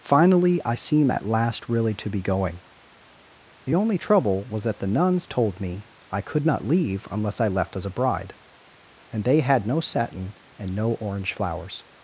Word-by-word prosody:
Finally, 175 +4 +5
I 115 0 0
seem 150 +1 +4
at - - -3
last 115 +2 -1
really 115 -2 +1
to 105 - -6
be 100 -1 -3
going. 95 -2 -2 1.0
The - - +1
only 200 +2 +2
trouble 105 - +2
was 110 0 -6
that 110 -3 -2
the - - -3
nuns 180 - +2
told 110 -5 -1
me 95 +3 -7 0.2
I 95 - -2
could 150 +8 -2
not 160 - +1
leave 145 - 0
unless 105 +2 -3
I 115 - +3
left 95 0 -2
as 95 - -5
a - - -4
bride, 125 +7 -2 0.8
and 105 -2 -4
they 140 +5 +5
had 130 -6 +2
no 135 +8 +1
satin 105 - -2 0.2
and 95 -2 -7
no 110 +3 0
orange 100 -3 -4
flowers. - - -6
110 Hz, 185 wpm, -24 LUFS, 100-145 Hz, 1.0 s, Finally